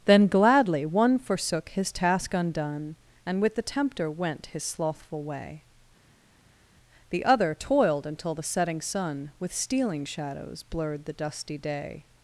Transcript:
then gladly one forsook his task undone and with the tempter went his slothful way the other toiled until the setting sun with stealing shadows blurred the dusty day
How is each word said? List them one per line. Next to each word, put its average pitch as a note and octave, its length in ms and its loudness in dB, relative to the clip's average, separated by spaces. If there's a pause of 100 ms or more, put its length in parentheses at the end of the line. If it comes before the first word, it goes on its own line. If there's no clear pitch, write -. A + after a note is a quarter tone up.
then G3+ 200 10
gladly G3 600 6
one A3+ 340 4
forsook F3+ 500 -4
his G3 220 -2
task F#3 420 0
undone D#3 640 -4 (300)
and F#3 160 -2
with G#3+ 140 2
the A#3 60 -2
tempter C4 480 -2
went D#3+ 380 -6
his - 160 -8
slothful D#3 600 -6
way D3 420 -10 (1400)
the - 160 -4
other G#3 300 4
toiled F3+ 520 2
until D#3+ 280 -6
the D#3+ 80 -8
setting E3+ 380 -2
sun D3 580 -6
with F3+ 140 -6
stealing G#3+ 520 -2
shadows C#3+ 600 -8
blurred D3+ 420 -6
the D3+ 80 -8
dusty D3+ 440 -8
day D3 480 -8 (180)